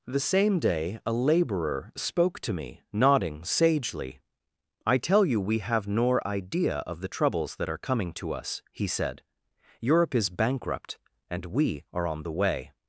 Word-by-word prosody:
The 135 Hz, +3 st, 0 dB
same 190 Hz, +8 st, +3 dB
day 85 Hz, -, 0 dB
a 115 Hz, -, 0 dB
laborer 115 Hz, -, +1 dB
spoke 175 Hz, +1 st, +1 dB
to 110 Hz, -, -2 dB
me, 75 Hz, -8 st, -8 dB
nodding 105 Hz, -, +3 dB
sagely." 145 Hz, -, +1 dB, 0.7 s
I 120 Hz, +4 st, +5 dB
tell 195 Hz, -, +4 dB
you 125 Hz, -, +2 dB
we 110 Hz, +3 st, 0 dB
have 110 Hz, 0 st, -1 dB
nor 120 Hz, +3 st, +2 dB
idea 100 Hz, -2 st, -1 dB
of -, -, -7 dB
the -, -, -6 dB
troubles -, -, 0 dB
that -, -, -3 dB
are -, -, -6 dB
coming 115 Hz, -10 st, 0 dB
to -, -, -5 dB
us," -, -, -5 dB
he -, -, -3 dB
said." -, -, -2 dB, 0.6 s
Europe 160 Hz, +4 st, +3 dB
is 105 Hz, -5 st, +2 dB
bankrupt, 115 Hz, +8 st, -2 dB, 0.3 s
and 90 Hz, +1 st, -5 dB
we 90 Hz, -, 0 dB
are 85 Hz, -1 st, -1 dB
on 80 Hz, -1 st, -5 dB
the 85 Hz, -, -5 dB
way." 90 Hz, -6 st, -1 dB
110 Hz, 170 wpm, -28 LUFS, 90-135 Hz, 0.7 s, I